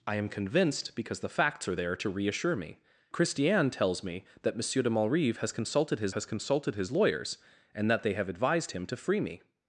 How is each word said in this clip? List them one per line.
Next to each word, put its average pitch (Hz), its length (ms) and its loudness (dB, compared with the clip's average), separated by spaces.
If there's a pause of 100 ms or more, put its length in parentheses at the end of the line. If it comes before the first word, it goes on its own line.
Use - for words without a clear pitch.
"I 104 80 0
am 104 140 0
convinced 139 640 0
because 110 240 -4
the - 160 -6
facts 147 320 0
are 95 80 0
there 87 240 0
to - 120 -2
reassure 101 460 0
me. 82 220 -8 (340)
Christiane 165 580 2
tells 92 320 2
me 92 220 -6 (200)
that 110 120 2
Monsieur 117 260 0
de 120 80 2
Malrive 113 500 2
has - 120 -2
consulted 147 480 0
his 98 160 -2
has 101 120 -4
consulted 139 500 -2
his 98 160 -2
lawyers, 127 480 0 (340)
and 107 160 0
that 113 140 2
they 101 120 0
have 95 140 0
advised 131 440 0
him 90 140 -4
to 120 100 -6
free 196 240 0
me. 87 200 -4 (280)